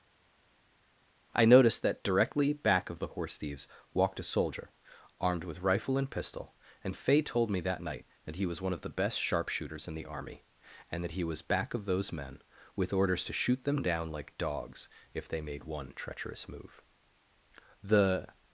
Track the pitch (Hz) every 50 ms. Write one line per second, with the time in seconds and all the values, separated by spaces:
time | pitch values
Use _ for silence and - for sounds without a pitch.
0 | _ _ _ _ _ _ _ _ _ _ _ _ _ _ _ _ _ _ _ _
1 | _ _ _ _ _ _ - - 117 113 123 131 123 117 - - - 104 92 -
2 | _ 101 92 92 110 - - 143 143 143 147 147 - 110 95 92 - - 87 -
3 | - 80 - 95 82 - - - 80 73 71 69 - - - - - _ _ 90
4 | 92 95 - - 90 - - 107 90 80 - - - - _ _ _ - - -
5 | - - _ _ 92 92 90 85 82 87 80 87 90 95 92 104 - - 131 135
6 | 135 135 - 90 - - - - - - _ _ - - - _ - 98 90 -
7 | - - 143 151 151 - - 123 117 107 101 92 82 92 92 85 87 80 73 -
8 | - _ _ _ _ - 80 85 95 87 85 80 92 92 92 - - 85 - -
9 | 95 107 - - - - - 85 82 - - - 78 71 78 76 - 90 80 80
10 | - - 69 69 - - - - _ _ _ _ _ - - - - _ - 87
11 | 87 82 - 90 85 82 80 - - _ 98 92 95 - - 110 98 101 92 95
12 | 98 - 92 78 69 67 64 - - _ _ - - - _ - 92 - 101 95
13 | 95 90 90 87 - - - - - - 123 131 - 139 143 143 - 87 85 82
14 | 82 80 76 76 73 - _ - 85 76 73 67 62 64 - - - - - -
15 | - _ _ 80 - - 82 80 78 76 71 69 67 76 78 73 67 64 - -
16 | - - - - - - - - - - 73 - - - - - _ _ _ _
17 | _ _ _ _ _ _ _ _ _ _ - - - - - _ - 98 107 104
18 | 98 95 92 87 78 - - _ _ _